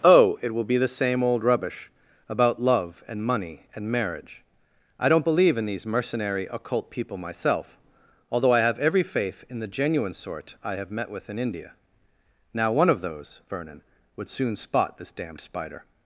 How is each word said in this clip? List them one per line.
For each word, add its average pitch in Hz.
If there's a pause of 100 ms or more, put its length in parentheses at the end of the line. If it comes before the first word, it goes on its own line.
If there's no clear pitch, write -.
"Oh, 139
it 120
will 113
be 123
the 127
same 127
old 123
rubbish 117 (360)
about 117
love 104
and 107
money 101
and 107
marriage. 101 (560)
I 127
don't 156
believe 165
in 107
these 98
mercenary 107
occult -
people 107
myself, 87 (540)
although 123
I 117
have 113
every 165
faith 101
in 123
the 113
genuine 131
sort 80
I 101
have 95
met 107
with 101
in 104
India. 101 (760)
Now, 113
one 156
of 113
those, 78
Vernon, 82 (320)
would 104
soon 120
spot 101
this -
damned 82
Spider." 78 (200)